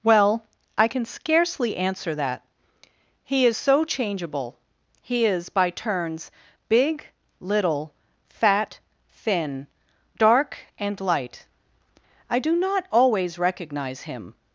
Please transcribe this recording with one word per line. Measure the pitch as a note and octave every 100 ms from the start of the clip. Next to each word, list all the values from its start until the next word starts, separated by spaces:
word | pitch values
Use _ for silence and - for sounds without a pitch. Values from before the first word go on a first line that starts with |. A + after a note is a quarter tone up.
"Well, | A3 A3 G3+ A3+ _ _ _ -
I |
can | A3+ B3+
scarcely | A#3 - - D#4+ E4+ - A#3+ -
answer | F#3 F#3+ F3+
that. | D3+ C3+ B2 _ _ _ _ - _ _ _
He | _ C4+
is | B3
so | A3 - C#4+
changeable. | D#4 - G#3+ G3 E3+ D3 B2 - _ _ _ _
He | - B3 A3+
is, | F3+ F3
by | G3 F3+
turns, | - A#3 F#3 E3+ D#3+ - _ _ _ _
big, | A#3 C#4+ D4+ - _ _ _
little, | F3+ G#3 F#3 D3 D#3 _ _ _ _
fat, | _ G#3+ G3+ G#3+ - _ _ _
thin... | _ - F3+ D3+ C3+ C#3+ _ _ _ _ -
dark | G#3+ A#3+ D4 - - _
and | G3+ G3
light. | F#3+ D#3 B2 - _ _ _ _ _ _ _ _ _
I | B3
do | D#4 E4+
not | F#4+ G4 F4+
always | A3 C4 G#3 F3+ E3
recognize | F3 F#3 D3+ D3 C3+ C3
him." | - B2 F#2 - _